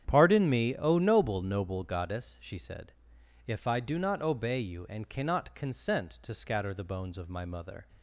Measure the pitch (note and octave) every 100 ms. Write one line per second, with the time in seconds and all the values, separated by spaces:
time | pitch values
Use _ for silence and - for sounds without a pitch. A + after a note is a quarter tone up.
0 | - C#3 E3+ G#3+ F3+ A#2+ A#2 C3+ D3+ E3+
1 | F#3+ A3 C3+ G2 F#2+ G2+ F#2 F#2+ F2+ F2+
2 | F2 A2 - - - F2+ - F2 - -
3 | - - - - - A2 B2 A#2+ A#2+ E3
4 | F#3+ G3+ D#3+ C3+ A2+ C3 G2+ F2 F2+ G#2+
5 | A2 - C#3+ F3 - - C#3 B2 - G3
6 | F2 - - G#2+ - A2 G2+ G2 F#2 F#2
7 | F#2 F2+ E2+ F2+ F2 F2 E2+ F2+ - -